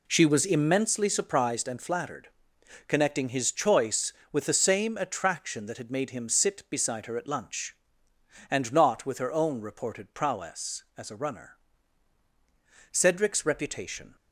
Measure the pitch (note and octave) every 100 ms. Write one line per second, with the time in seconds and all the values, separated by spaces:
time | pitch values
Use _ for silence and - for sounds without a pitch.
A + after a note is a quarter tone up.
0 | _ - D#3 C#3+ G3 D#3 D3+ F#3+ G#3+ -
1 | G#3 - - D3 A#2+ A#2+ - B2 - F3
2 | B2+ D2+ - _ _ _ _ - - D3
3 | D3 D3 C3 B2+ A#2 - G#3 F3+ A2+ -
4 | - - _ D3+ - C#3+ - F#3+ A3 G#3+
5 | F#3 - F#3+ E3 - A#2 G#2 A#2 A#2 C3+
6 | C3+ B2+ A#2 - G3+ G3 - C#3 - A2+
7 | G#2 A#2 C3+ C#3+ F#2 - - _ _ _
8 | _ _ _ - - C#3 A#2 D3 C#3+ A2+
9 | C#3 B2 B2+ D#3 D#3+ B2 G#2+ - A#2+ G#2
10 | G2 - D3 G#2+ E2 - - - _ -
11 | A#2 G#2+ D3 G#2 - - _ _ _ _
12 | _ _ _ _ _ _ _ - - -
13 | F3+ F3+ G#3 - D#3 C#3+ D3 - F2+ -
14 | G#1 - _